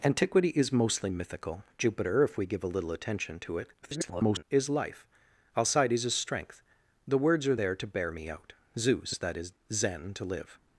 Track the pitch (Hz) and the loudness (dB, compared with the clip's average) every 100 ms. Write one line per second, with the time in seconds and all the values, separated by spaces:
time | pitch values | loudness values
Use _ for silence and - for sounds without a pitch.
0 | 143 139 190 190 180 151 131 123 113 - | 2 2 4 4 4 2 4 4 4 2
1 | 98 90 87 - - 85 - - 120 104 | -2 -4 -6 -8 -8 -10 -14 0 0 0
2 | 90 113 147 - 92 98 95 92 82 82 | 0 4 4 2 -4 -4 -2 -4 -4 -6
3 | - 104 - 82 - 85 - _ - 147 | -6 -6 -6 -10 -6 -6 -8 _ -12 -8
4 | - 90 110 104 - 139 135 147 98 - | -6 2 2 2 2 0 2 -2 -4 -10
5 | _ _ _ _ _ - 113 151 127 117 | _ _ _ _ _ -2 2 4 4 2
6 | 120 - - 117 - - _ _ _ _ | 0 -4 -4 -6 -8 -20 _ _ _ _
7 | - 135 151 165 139 120 95 92 107 98 | 0 2 4 2 2 2 0 -2 -4 -4
8 | 85 82 78 76 - - _ 120 117 104 | -4 -6 -10 -10 -14 -20 _ 0 2 2
9 | - - 90 85 90 _ _ 107 113 85 | -2 -6 -6 -6 -10 _ _ -2 -2 -4
10 | 87 95 92 87 - - _ | -10 -8 -6 -6 -8 -20 _